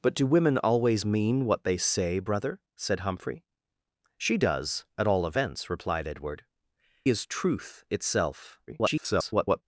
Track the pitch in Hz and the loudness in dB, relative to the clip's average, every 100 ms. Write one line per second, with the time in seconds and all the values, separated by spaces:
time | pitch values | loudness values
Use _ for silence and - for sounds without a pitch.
0 | 127 - 131 170 165 131 110 120 120 110 | 0 0 2 4 4 2 2 4 4 2
1 | 104 107 107 131 120 98 95 90 - - | 2 2 2 2 2 0 0 0 0 0
2 | 87 92 92 101 135 190 _ _ - 92 | 0 -2 -2 -2 -2 -8 _ _ -4 -2
3 | 95 92 - 127 _ _ _ _ _ _ | -2 -6 -8 -10 _ _ _ _ _ _
4 | _ _ - 226 104 69 73 - - - | _ _ -2 2 2 0 -4 -8 -10 -2
5 | 104 95 85 131 117 67 - 87 92 82 | 2 2 2 -2 -4 -6 -8 -6 -2 -4
6 | 76 73 73 73 _ _ _ _ _ _ | -4 -8 -10 -10 _ _ _ _ _ _
7 | 135 113 - - 190 120 - - _ 101 | 0 0 -2 -2 0 -2 -6 -20 _ -4
8 | - 107 80 - - - - - 110 - | -2 0 0 -4 -20 -20 -18 -2 0 0
9 | - 107 - 104 - - | 0 -2 0 -2 0 -2